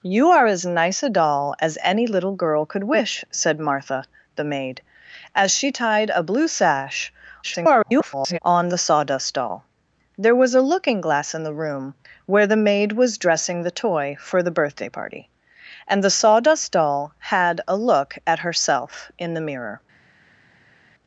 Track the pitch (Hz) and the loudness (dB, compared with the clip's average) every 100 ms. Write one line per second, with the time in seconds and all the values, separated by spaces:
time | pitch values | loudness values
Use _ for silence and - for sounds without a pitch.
0 | 185 208 311 339 233 185 180 170 170 - | 0 2 6 6 4 2 -2 0 0 0
1 | 285 190 156 143 143 - 160 151 165 208 | -2 2 2 0 -2 -2 -4 -2 -2 0
2 | 240 196 185 190 170 151 151 196 202 269 | 0 -2 -2 -4 0 0 -2 -6 0 0
3 | 220 - - - 170 151 151 139 - 131 | 0 -8 -10 -2 -2 0 -2 -4 -4 -8
4 | 135 _ _ - 151 143 131 127 _ _ | -8 _ _ -8 -6 -6 -6 -12 _ _
5 | - - - - 196 - 269 254 233 214 | -20 -20 -6 -2 0 0 -2 -2 0 0
6 | 214 - 170 226 320 - 180 139 135 - | 0 -2 0 0 -2 2 2 2 -4 -10
7 | - _ - - - - 233 262 208 262 | -10 _ -20 -16 -10 0 4 4 4 0
8 | - 139 135 175 - 175 175 175 - 151 | 0 -6 -6 -2 0 2 0 -2 2 2
9 | 143 135 - 143 120 92 _ _ _ _ | 2 -4 -4 -4 -6 -8 _ _ _ _
10 | _ - 220 247 254 254 269 370 302 214 | _ 0 2 4 4 4 2 0 0 -2
11 | 160 143 143 160 160 151 156 139 135 - | 0 0 -2 -6 -6 -6 -6 -6 -8 -14
12 | - - - 202 202 220 208 202 208 214 | -20 -20 0 2 4 4 2 2 0 2
13 | 247 214 180 160 - 175 175 - 220 160 | 0 2 0 0 -2 -4 -6 -4 -2 -2
14 | 143 143 - 185 175 165 147 - 101 - | -2 -8 -2 0 0 0 -2 -4 -12 -10
15 | - - - _ _ _ - - - 202 | -12 -14 -20 _ _ _ -20 -20 -2 0
16 | 196 - 220 220 269 311 - 180 151 143 | 2 4 6 6 4 2 0 0 0 -2
17 | 147 _ - 196 175 170 - 196 240 156 | -6 _ -2 0 2 0 -2 -2 2 2
18 | 139 - - 165 170 160 - 139 131 - | 0 -6 -2 -2 -2 -2 0 -2 -4 -16
19 | - - 175 165 156 135 113 101 _ _ | -20 -10 -6 -6 -6 -8 -10 -12 _ _
20 | _ _ _ _ _ _ _ _ _ _ | _ _ _ _ _ _ _ _ _ _